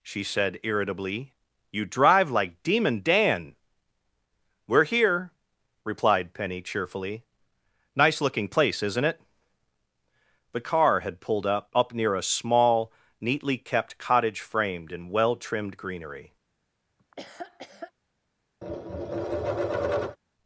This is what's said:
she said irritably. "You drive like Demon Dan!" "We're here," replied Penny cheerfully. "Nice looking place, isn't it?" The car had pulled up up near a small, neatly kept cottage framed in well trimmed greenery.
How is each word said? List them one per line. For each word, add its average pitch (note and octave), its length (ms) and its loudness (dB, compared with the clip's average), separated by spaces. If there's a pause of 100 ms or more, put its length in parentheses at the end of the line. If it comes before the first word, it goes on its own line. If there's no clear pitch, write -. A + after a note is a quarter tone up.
she - 220 -8
said G2 400 -2
irritably. G2+ 680 -4 (380)
"You G#2+ 140 -4
drive D3+ 460 4
like G2+ 320 -2
Demon E3 400 0
Dan!" D3+ 520 2 (1120)
"We're C3+ 180 4
here," F#3 460 0 (520)
replied G2+ 500 2
Penny F2+ 280 -6
cheerfully. G2 640 -6 (720)
"Nice D3+ 240 4
looking B2 280 0
place, C#3 340 0
isn't G#2 240 0
it?" D#3+ 160 -2 (1300)
The A#2+ 100 -4
car D3 380 4
had F2+ 200 -6
pulled G#2 260 -2
up G2+ 280 0
up B2 180 2
near A2+ 220 0
a F#2 80 0
small, A#2 680 2 (280)
neatly C3+ 380 -2
kept - 400 -4
cottage A#2 420 2
framed F2+ 520 -4
in F2 180 -12
well A2+ 260 2
trimmed G#2 400 -6
greenery. D#2+ 560 -12 (4000)